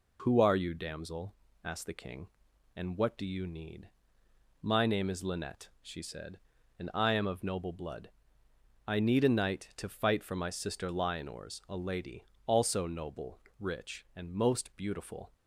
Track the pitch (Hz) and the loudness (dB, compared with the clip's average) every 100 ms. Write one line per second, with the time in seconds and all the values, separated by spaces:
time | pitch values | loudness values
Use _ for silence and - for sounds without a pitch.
0 | _ - 123 120 107 98 87 85 82 78 | _ -2 4 8 8 6 2 -4 -6 -6
1 | 82 82 95 _ _ _ 87 82 - 85 | -6 -8 -8 _ _ _ -10 -8 -8 -10
2 | - 62 - _ _ _ _ - 90 90 | -12 -12 -14 _ _ _ _ -8 -6 0
3 | 113 - 98 92 92 80 80 80 - _ | 0 0 -6 -4 -6 -8 -12 -14 -18 _
4 | _ _ _ _ _ _ 107 110 113 101 | _ _ _ _ _ _ 2 4 4 4
5 | 95 90 92 87 71 - - _ - - | 2 -2 -2 -4 -4 -10 -20 _ -14 -12
6 | 82 78 78 - _ _ _ - 87 98 | -10 -10 -12 -14 _ _ _ -10 -6 2
7 | 110 110 101 90 95 92 92 90 85 58 | 4 4 2 -2 -4 -4 -4 -6 -8 -10
8 | - _ _ _ _ _ _ _ - 107 | -14 _ _ _ _ _ _ _ -2 2
9 | 107 131 135 113 95 95 - - 101 - | 6 6 6 6 4 0 -6 -10 -10 0
10 | 110 107 - 95 87 - 101 - 90 87 | 2 2 0 -4 -4 -4 -6 -4 -4 0
11 | 87 85 71 60 50 - - 95 92 92 | 0 0 -6 -10 -12 -14 -8 -6 -4 -4
12 | 78 60 - _ - 113 113 104 85 85 | -6 -14 -18 _ 2 4 4 0 0 -4
13 | 76 71 64 - - _ 98 73 - - | -6 -8 -10 -12 -20 _ -4 -4 -8 -14
14 | _ - 87 95 117 127 - - 101 90 | _ -12 -8 2 2 2 -4 -8 -4 -4
15 | - - - _ | -8 -14 -14 _